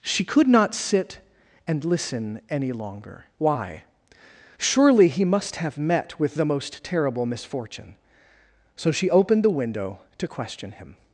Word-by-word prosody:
She 200 - 0
could 290 - +3
not 225 -3 +6
sit 200 -3 -1 0.5
and 155 -2 -2
listen 120 -10 -3
any 135 -3 -3
longer; 105 -1 -12
why 155 -1 -2 0.7
surely 265 -9 +6
he 195 +3 -1
must 200 +2 0
have 155 -3 -6
met 165 +2 -1
with 150 0 -2
the 160 +1 +1
most 145 -1 -4
terrible 135 -9 -2
misfortune, 120 -1 -9 0.8
so 165 - 0
she 185 +4 0
opened 200 +5 +4
the 220 - +6
window 110 - -4 0.2
to - - -5
question - - -10
him. - - -20
155 Hz, 145 wpm, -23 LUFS, 125-190 Hz, 0.8 s, not